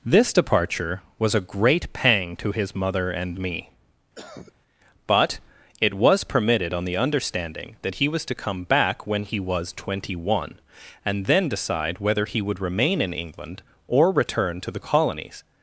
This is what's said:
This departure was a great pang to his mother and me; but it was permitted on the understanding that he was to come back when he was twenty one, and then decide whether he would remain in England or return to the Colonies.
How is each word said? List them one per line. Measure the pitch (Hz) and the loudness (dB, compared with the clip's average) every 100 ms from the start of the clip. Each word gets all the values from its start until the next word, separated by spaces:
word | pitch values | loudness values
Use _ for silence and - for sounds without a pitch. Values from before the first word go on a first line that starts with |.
This | 117 170 247 | 6 4 6
departure | - - 98 85 - 82 92 _ _ | 2 4 2 2 -4 -4 -6 _ _
was | 110 | 2
a | 107 90 | 2 0
great | 101 113 165 - | 2 2 2 -2
pang | - 127 107 87 90 | 2 4 4 0 -4
to | 107 | -4
his | 107 98 | -2 -2
mother | 98 95 92 92 | -2 0 0 -2
and | 85 90 92 | -2 -4 -4
me; | 92 82 - _ _ _ _ - - - - _ _ _ _ _ - | -4 -6 -10 _ _ _ _ -20 -18 -18 -20 _ _ _ _ _ 2
but | 104 147 - - - _ _ | 2 4 -2 -12 -20 _ _
it | 107 98 | 0 4
was | 123 196 | 4 4
permitted | - 123 107 117 85 87 | 2 0 2 2 0 -2
on | |
the | 90 90 | -2 0
understanding | 131 147 - 90 85 80 80 - | 0 0 -2 -6 -6 -10 -14 -8
that | 98 - | -8 -2
he | 143 | -2
was | 156 - | -2 -6
to | 120 | -6
come | - 95 | -4 -6
back | 90 143 98 - - | 2 2 2 -2 -2
when | 104 | -4
he | 104 107 | -2 -4
was | 92 90 87 | -2 -2 -2
twenty | - - 98 - 90 | -8 -6 -6 -4 -6
one, | 85 104 67 - _ - - - | 0 0 -2 -12 _ -20 -20 -6
and | 107 101 95 | -2 -2 2
then | 170 175 | 2 2
decide | 104 - 82 78 85 | -4 -2 -2 -2 -2
whether | 101 104 104 | 0 0 0
he | 113 | -2
would | 101 92 | -2 -2
remain | 92 92 143 190 | -2 0 0 0
in | 95 | -2
England | 76 85 - 76 90 _ _ - | -4 -10 -10 -12 -12 _ _ 0
or | 127 175 | 4 4
return | 170 120 - 92 87 | 2 0 0 -2 -2
to | - | -6
the | 95 | -8
Colonies. | - 151 147 78 - - _ _ | 0 0 2 -4 -10 -18 _ _